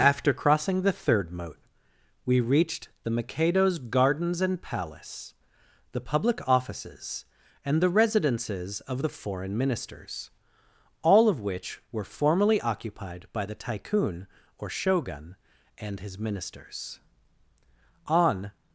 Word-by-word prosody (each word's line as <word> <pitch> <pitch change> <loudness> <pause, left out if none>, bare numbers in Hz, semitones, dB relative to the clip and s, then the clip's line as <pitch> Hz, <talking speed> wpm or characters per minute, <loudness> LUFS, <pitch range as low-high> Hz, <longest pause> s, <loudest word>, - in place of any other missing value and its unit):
After 140 0 +6
crossing 155 +7 +3
the 200 +1 +4
third 100 - +1
moat 85 -3 -9 0.7
we 125 0 +4
reached 145 +7 +2
the 115 - -2
Mikado's 170 +10 +2
gardens 140 +8 +2
and 185 -1 +1
palace, 80 - -8 0.6
the 125 - -4
public 150 - +1
offices, 130 -1 -1 0.4
and 145 +3 +1
the 180 - +5
residences 120 - +2
of 130 0 -3
the 155 - 0
foreign 95 -2 -6
Ministers, 130 -2 -4 0.7
all 210 +8 +8
of 175 - +2
which 95 -3 -5
were 110 -3 -4
formerly 195 - +3
occupied 100 -5 -5
by 105 -3 -2
the 105 +2 -7
Tycoon, 105 - -2 0.3
or - - -7
Shogun, 95 - -1 0.4
and 100 -3 -7
his 95 -1 -10
ministers. 105 -5 -7 1.1
On 155 - +3
125 Hz, 120 wpm, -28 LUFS, 100-170 Hz, 1.1 s, all